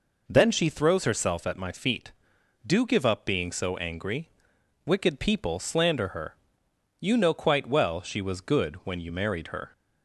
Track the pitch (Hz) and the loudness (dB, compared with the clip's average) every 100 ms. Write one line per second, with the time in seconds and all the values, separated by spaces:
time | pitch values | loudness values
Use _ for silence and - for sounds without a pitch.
0 | _ _ _ 104 220 - 165 - 156 185 | _ _ _ 6 6 4 0 2 2 4
1 | 131 107 95 85 - 90 92 - 135 110 | 2 0 0 -2 -4 -4 -8 -4 -4 -4
2 | - _ _ _ _ _ 107 202 254 220 | -10 _ _ _ _ _ 0 0 2 2
3 | 123 104 - 92 87 - 92 92 85 82 | 2 0 -2 -2 -2 -4 -4 -2 -6 -6
4 | 95 127 165 _ _ _ _ _ - 190 | -6 -6 -8 _ _ _ _ _ -2 0
5 | 185 143 - 214 87 85 - 165 170 139 | 0 0 0 0 -2 -4 -4 0 0 0
6 | 95 85 78 _ _ _ _ _ _ _ | -4 -6 -10 _ _ _ _ _ _ _
7 | 170 240 175 156 - 143 113 147 98 85 | 0 2 2 2 2 2 2 2 2 -2
8 | - 107 95 90 - 147 85 87 - 87 | -6 -6 -4 -6 0 0 0 -4 -8 -6
9 | 82 85 107 85 76 82 85 _ _ _ | -6 -4 -2 -2 -6 -10 -12 _ _ _